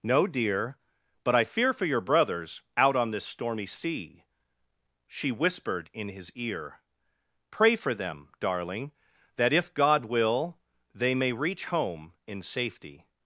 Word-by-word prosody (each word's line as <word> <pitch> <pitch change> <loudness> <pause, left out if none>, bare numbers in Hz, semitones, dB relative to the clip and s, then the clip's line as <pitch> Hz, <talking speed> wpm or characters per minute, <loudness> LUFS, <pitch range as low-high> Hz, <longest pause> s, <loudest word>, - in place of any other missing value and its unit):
"No, 125 +5 +5
dear; 115 +1 -1 0.4
but 125 - +3
I 120 - +7
fear 250 - +2
for 200 - -2
your 135 -8 +1
brothers 85 -3 +1
out 135 0 +6
on 120 -3 +2
this 105 -2 -4
stormy 115 -4 -5
sea," 160 - -5 0.8
she 135 - -3
whispered 180 +9 -1
in 105 -3 -7
his 95 -3 -12
ear. 120 -3 -7 0.7
"Pray 225 +2 +6
for 220 - -2
them, 80 -9 -7
darling, 95 - -3 0.4
that 120 +3 +3
if 175 +2 +3
God 150 -4 +4
will, 120 +8 +1 0.3
they 125 +1 +1
may 130 -1 +2
reach 155 +10 -2
home 85 - -3
in 100 -2 -9
safety." 95 - -5
120 Hz, 145 wpm, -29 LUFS, 100-145 Hz, 0.8 s, I